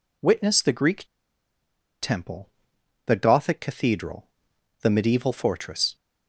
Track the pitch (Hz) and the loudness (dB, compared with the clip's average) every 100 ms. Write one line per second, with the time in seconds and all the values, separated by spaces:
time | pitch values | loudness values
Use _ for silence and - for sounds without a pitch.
0 | _ _ 139 - 202 - - - 143 196 | _ _ 0 2 2 2 2 2 0 -2
1 | - _ _ _ _ _ _ _ _ _ | -12 _ _ _ _ _ _ _ _ _
2 | - 95 - 90 101 _ _ _ _ _ | -4 -4 -4 -14 -14 _ _ _ _ _
3 | - 107 113 135 - 160 - - 127 104 | -2 2 6 4 2 -4 -6 -2 0 0
4 | 80 - _ _ _ _ _ _ 113 107 | -4 -14 _ _ _ _ _ _ 0 2
5 | 110 123 131 - 113 87 - - - - | 2 0 -2 -4 -4 -4 -10 -6 -6 -6
6 | _ _ | _ _